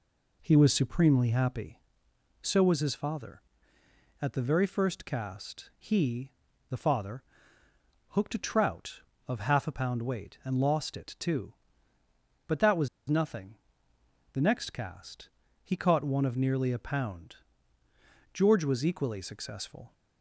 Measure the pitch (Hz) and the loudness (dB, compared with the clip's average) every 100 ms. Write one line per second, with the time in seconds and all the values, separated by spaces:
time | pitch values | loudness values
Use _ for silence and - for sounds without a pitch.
0 | _ _ _ _ - 151 143 - 131 - | _ _ _ _ 4 8 8 4 -2 4
1 | 165 135 120 117 127 120 80 - _ _ | 6 6 4 0 0 -4 -10 -14 _ _
2 | _ _ _ _ - 196 185 156 147 - | _ _ _ _ 0 2 4 2 -2 -2
3 | 147 156 107 - _ _ _ _ _ _ | -6 -6 -12 -18 _ _ _ _ _ _
4 | _ _ 139 - 123 165 196 - 190 - | _ _ -4 -2 0 2 2 0 -2 -2
5 | - 127 104 104 - - - _ - 214 | -8 -6 -6 -12 -16 -18 -20 _ -2 2
6 | 135 120 131 _ _ _ _ 127 160 123 | 2 -2 -10 _ _ _ _ -2 0 0
7 | 98 120 _ _ _ _ _ _ _ _ | -2 -12 _ _ _ _ _ _ _ _
8 | _ - 208 208 - 220 170 85 - - | _ -4 -2 -6 -2 0 0 -2 -14 -18
9 | _ _ - 123 113 143 156 - 127 123 | _ _ -8 -6 2 2 0 -4 -4 -4
10 | 117 117 - - 131 127 139 151 - - | -4 -6 -10 -14 -4 0 0 0 -4 -12
11 | - - 175 147 95 _ _ _ _ _ | -14 -8 -4 -4 -6 _ _ _ _ _
12 | _ _ _ _ - 156 214 175 139 _ | _ _ _ _ -6 2 2 2 -2 _
13 | - 156 156 107 95 110 _ _ _ _ | -2 -2 -2 -8 -14 -20 _ _ _ _
14 | _ _ _ 131 160 240 - - 101 87 | _ _ _ 0 0 0 -6 -10 -10 -12
15 | - - - _ _ _ _ 185 185 160 | -20 -20 -20 _ _ _ _ -2 2 2
16 | 147 135 135 120 131 131 127 123 - 143 | 2 0 0 0 0 0 0 -2 -4 -4
17 | 120 87 85 - _ _ _ _ _ _ | -4 -8 -18 -20 _ _ _ _ _ _
18 | _ _ _ - 196 220 147 127 151 - | _ _ _ 2 4 6 4 0 0 -2
19 | 135 104 92 104 - 107 - - 117 _ | -6 -6 -10 -12 -12 -10 -12 -14 -20 _
20 | _ _ | _ _